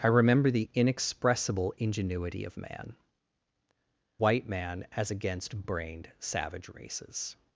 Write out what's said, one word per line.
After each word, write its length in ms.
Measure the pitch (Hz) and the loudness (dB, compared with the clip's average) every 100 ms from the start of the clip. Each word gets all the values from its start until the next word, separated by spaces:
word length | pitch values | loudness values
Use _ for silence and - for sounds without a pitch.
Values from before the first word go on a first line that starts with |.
I 40 | 113 | 6
remember 420 | 120 117 127 139 | 6 8 6 6
the 180 | 120 110 | 2 0
inexpressible 1000 | 123 123 127 - - 123 123 - 98 92 - | 2 2 2 -6 0 0 2 0 -2 -2 -2
ingenuity 680 | 110 107 95 90 87 95 | -4 -2 -2 -2 -4 -6
of 140 | 98 | -10
man: 400 | - - - - 120 _ _ _ _ _ _ _ _ _ _ _ _ | -10 -12 -12 -14 -16 _ _ _ _ _ _ _ _ _ _ _ _
white 280 | 110 123 - | 2 2 -2
man 380 | 92 87 92 - | -6 -6 -8 -8
as 160 | - 107 | -6 -4
against 540 | 98 101 90 - 104 | -4 -4 -6 -8 -8
brained 480 | 95 87 82 80 80 _ | -6 -6 -6 -12 -16 _
savage 520 | - 87 78 85 - | -6 -6 -6 -10 -14
races. 640 | - - - - - - - _ | -18 -14 -14 -12 -12 -12 -14 _